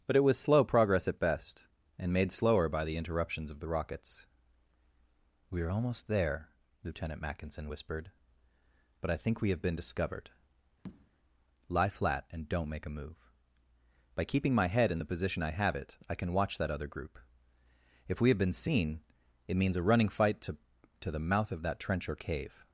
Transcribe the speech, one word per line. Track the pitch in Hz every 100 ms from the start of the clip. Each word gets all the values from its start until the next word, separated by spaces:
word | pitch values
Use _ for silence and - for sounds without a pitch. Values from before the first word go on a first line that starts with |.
| -
But |
it | 135
was | 139 131
slow | - 147
progress | 117 120 107 95 95
at | -
best, | 85 73 - - _ _ _ -
and | 90
made | 92 95
slower | - 113 107 82
by | 78
the | 78 80
interruptions | 80 82 82 - 76
of | 73
the | 78
rockets. | 80 76 - - - - _ _ _ _ _ _ _ _ _ _ _ _
"We | 90
are | 82
almost | 101 123 117 -
there," | 104 80 73 76 _ _ _
Lieutenant | 85 - 80 76
Mackinson | 76 69 76 - 76
whispered, | 73 - 80 78 _ _ _ _ _ _ _ _ _
"but | 85
I | 82
think | 113 113
we | 107
have | 85
been | 90
discovered. | 82 - - 82 - - _ _ _ _ _ - - _ _ _ _ _ _ _
Lie | 87 98
flat | - 90 69 -
and | 82 76
don't | 87 78
make | 78
a | 76
move. | 73 71 82 _ _ _ _ _ _ _ _ _ -
By |
keeping | 87 143 143
my | 120 90
head | 113 110
in | 82
the |
position | - 87 92 -
I | 78
have | 80 101 71
it | 67 - -
I | -
can | 90
watch | 92 98 -
that | 78
other | 73 73
group. | 73 - - - _ _ _ _ _ _ _ -
If | 92
we | 120
have | 104
been | 92
seen | 87 - 127 78 78 _ _ _ _ -
it | 92
means | 95 87
a |
running | 87 117 104
fight | - 107 104
to | - 82 _ _ _ _
to | 90
the | 76
mouth | 80 101 107
of | 85
that | 82 71
trench | - 92 -
or | 76
cave." | - 76 69 - -